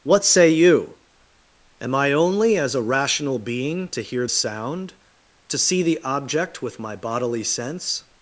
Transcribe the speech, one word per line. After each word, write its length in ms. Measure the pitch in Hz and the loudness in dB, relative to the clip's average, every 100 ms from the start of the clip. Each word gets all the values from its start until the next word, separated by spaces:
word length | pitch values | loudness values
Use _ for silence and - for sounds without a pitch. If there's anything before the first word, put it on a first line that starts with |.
What 220 | 139 196 | 4 4
say 240 | - 185 170 | 6 6 6
you? 460 | 160 175 139 - - _ _ _ _ _ _ _ _ | 8 6 6 2 -14 _ _ _ _ _ _ _ _
Am 140 | 120 | -2
I 180 | 135 139 | 0 2
only 460 | 147 175 196 226 196 | 2 2 2 2 2
as 160 | 139 | 0
a 80 | 135 | -2
rational 560 | 113 131 143 - 143 127 | 0 0 0 -2 -2 -4
being 500 | 107 120 139 175 185 | -4 -4 -4 -6 -6
to 120 | - | -8
hear 240 | - 123 123 | -6 -4 -2
sound, 680 | - 117 107 117 175 185 - _ _ _ _ _ | -2 -4 -6 -8 -8 -10 -16 _ _ _ _ _
to 100 | 143 | -4
see 240 | - 185 | 0 0
the 180 | 165 160 | 0 -2
object 600 | 131 139 135 151 180 - | -2 -4 -2 -4 -4 -6
with 160 | 123 - | -10 -8
my 180 | 107 101 | -12 -8
bodily 460 | 113 117 123 117 | -6 -4 -2 -4
sense? 640 | 104 - 120 180 - - - _ | -4 -6 -6 -8 -8 -8 -10 _